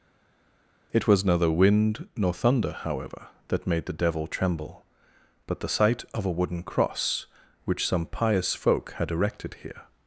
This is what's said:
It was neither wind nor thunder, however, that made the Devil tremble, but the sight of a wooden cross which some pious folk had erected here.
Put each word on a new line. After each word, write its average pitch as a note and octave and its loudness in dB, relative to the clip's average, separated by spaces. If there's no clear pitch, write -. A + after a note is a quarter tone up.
It A2 2
was G2 6
neither F2 4
wind G#2 4
nor F#2 0
thunder, A#2 0
however, C#2+ -6
that - -2
made E2+ 0
the D#2+ -6
Devil D#2+ 0
tremble, D#2+ -4
but - -4
the - -6
sight A2 2
of G2+ -4
a F#2+ 2
wooden F2 -2
cross - -2
which F#2 -2
some E2+ 0
pious G#2+ 0
folk - 0
had E2 -4
erected F2+ -2
here. - -12